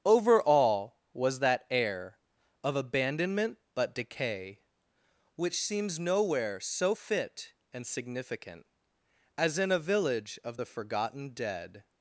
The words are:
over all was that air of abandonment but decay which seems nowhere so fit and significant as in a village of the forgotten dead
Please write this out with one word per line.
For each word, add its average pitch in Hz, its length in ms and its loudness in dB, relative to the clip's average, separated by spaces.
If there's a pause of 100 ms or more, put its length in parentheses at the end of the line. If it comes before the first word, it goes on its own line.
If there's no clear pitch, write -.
over 226 360 8
all 120 600 4 (120)
was 127 260 0
that 127 300 2
air 101 480 -2 (460)
of 139 120 -2
abandonment 156 800 -2 (180)
but 120 200 -2
decay 101 680 -6 (720)
which 170 240 -2
seems 208 380 -4
nowhere 165 640 0
so - 340 -2
fit - 600 -4 (180)
and 123 140 -10
significant 123 800 -8 (720)
as 156 200 0
in 190 140 0
a 185 80 4
village 151 640 0
of 117 140 -8
the 120 100 -6
forgotten 113 680 -4
dead 101 540 -6 (160)